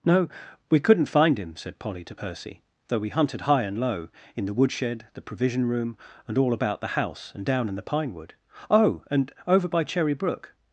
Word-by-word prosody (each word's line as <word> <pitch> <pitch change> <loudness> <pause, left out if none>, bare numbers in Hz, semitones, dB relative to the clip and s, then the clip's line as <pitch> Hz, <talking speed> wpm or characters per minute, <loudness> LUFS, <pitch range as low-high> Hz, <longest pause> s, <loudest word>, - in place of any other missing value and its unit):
"No, 175 +1 +5 0.4
we 155 - +7
couldn't 170 -1 +6
find 150 -1 +5
him," 85 -5 -9
said 90 +3 -11
Polly 100 -7 -8
to - - -14
Percy, - - -10 0.3
"though 120 - 0
we 105 0 -4
hunted 150 +2 0
high 140 -3 +4
and 100 0 -5
low, 115 -10 -2 0.3
in - - -2
the 100 - -3
woodshed, 120 -2 0
the - - -13
Provision 125 0 -1
Room, 120 -2 -2 0.3
and 110 - -5
all 130 -2 +4
about 115 - -1
the - - -5
house, - - -4
and 100 - -8
down 130 -3 +1
in 100 - -5
the 100 - -7
pine 150 -5 -2
wood, 80 -1 -15 0.4
oh! 215 0 +5
and 140 -1 +1
over 185 0 +5
by 170 -1 +1
Cherry 155 -2 0
Brook. 140 - -4
125 Hz, 215 wpm, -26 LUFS, 105-150 Hz, 0.4 s, we